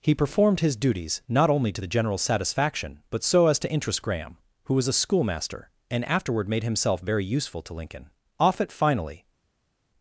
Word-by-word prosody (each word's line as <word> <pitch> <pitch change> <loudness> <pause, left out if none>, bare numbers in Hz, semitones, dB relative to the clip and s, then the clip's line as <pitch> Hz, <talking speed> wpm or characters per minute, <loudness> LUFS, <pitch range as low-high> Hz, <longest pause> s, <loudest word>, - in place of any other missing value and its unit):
He 150 -2 +4
performed 185 +6 +3
his 155 -4 +2
duties 105 - -1
not 145 +6 +4
only 130 -7 +1
to - - -7
the 95 -3 -7
general 110 -1 0
satisfaction, 75 - -1
but 115 - -4
so 175 -2 +6
as 150 -3 +4
to - - -5
interest 150 -2 -1
Graham, - - -6 0.3
who - - 0
was 130 -1 +2
a 135 - 0
schoolmaster, 110 - 0 0.2
and 120 0 -2
afterward 125 - -1
made 110 +1 -1
himself 110 -5 0
very 100 +2 -2
useful 110 - -4
to 85 - -14
Lincoln. 80 -1 -13 0.3
Offutt - - +2
finally - - -1
120 Hz, 180 wpm, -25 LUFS, 100-150 Hz, 0.3 s, so